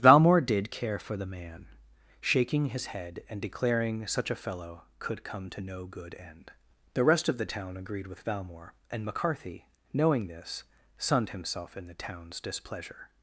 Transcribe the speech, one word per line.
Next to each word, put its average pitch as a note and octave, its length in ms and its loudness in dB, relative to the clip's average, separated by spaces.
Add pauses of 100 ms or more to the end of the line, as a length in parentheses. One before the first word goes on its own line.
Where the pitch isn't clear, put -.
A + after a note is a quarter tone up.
Valmore D#3 420 10
did G#2+ 280 2
care G#2+ 260 -4
for - 180 -6
the G2 120 -4
man, F2 400 -10 (520)
shaking D3 460 2
his B2 220 -4
head F2 420 -8
and G#2+ 100 -6
declaring A2+ 680 0
such - 240 -2
a A#2 40 0
fellow E2+ 500 -8 (120)
could - 260 -6
come F#2+ 280 -8
to - 100 -10
no F#2+ 280 -8
good F2 280 -12
end. E2 380 -18 (400)
The B2+ 100 2
rest D#3+ 240 6
of C3 100 2
the A2+ 80 -2
town F#2+ 300 -8
agreed F#2+ 320 -8
with F#2 160 -12
Valmore, F2+ 520 -8 (140)
and A2+ 160 -6
McCarthy, G#2+ 600 -4 (260)
knowing C#3 340 2
this, E2 360 -12 (340)
sunned A#2+ 340 0
himself F2 440 -8
in F#2 120 -10
the F2 60 -16
town's E2+ 460 -12
displeasure. - 680 -10 (140)